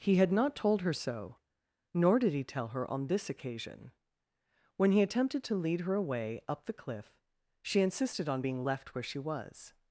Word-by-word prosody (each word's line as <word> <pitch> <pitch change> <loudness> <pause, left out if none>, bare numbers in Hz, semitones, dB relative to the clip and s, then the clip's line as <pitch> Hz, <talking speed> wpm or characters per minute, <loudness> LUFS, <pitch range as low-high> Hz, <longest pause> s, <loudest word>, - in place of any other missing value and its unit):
He 195 -2 +5
had 190 0 +6
not 255 +9 +3
told 210 -1 +3
her 175 -2 +1
so; 115 -9 -6 0.6
nor 175 +5 +6
did 230 - +3
he 140 -1 -1
tell 130 -3 -6
her 125 +2 -4
on 135 0 -3
this 195 +7 -1
occasion. 125 -4 -9 0.8
When 195 0 +5
he 205 0 +7
attempted 255 +7 0
to 210 -6 -1
lead 170 +1 0
her 190 +2 -1
away 120 - -2
up 145 0 -5
the 225 - -8
cliff, 115 -6 -10 0.4
she 200 - +3
insisted 190 - 0
on 135 -2 -1
being 130 -1 -3
left 135 0 -3
where 125 - -4
she 140 - -6
was. 145 -5 -7
165 Hz, 195 wpm, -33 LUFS, 130-200 Hz, 0.8 s, he